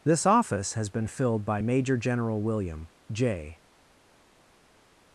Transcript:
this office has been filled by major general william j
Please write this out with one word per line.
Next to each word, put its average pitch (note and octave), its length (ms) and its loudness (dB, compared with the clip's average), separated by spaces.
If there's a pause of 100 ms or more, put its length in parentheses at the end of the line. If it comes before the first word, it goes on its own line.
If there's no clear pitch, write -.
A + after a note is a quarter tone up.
this D#3+ 220 4
office F#3+ 480 2
has G#2+ 160 -4
been A2 160 -2
filled A2+ 400 0
by G#2 160 0
major B2+ 400 2
general A#2 420 -2
william F#2 500 -2 (200)
j G2+ 520 -2 (1500)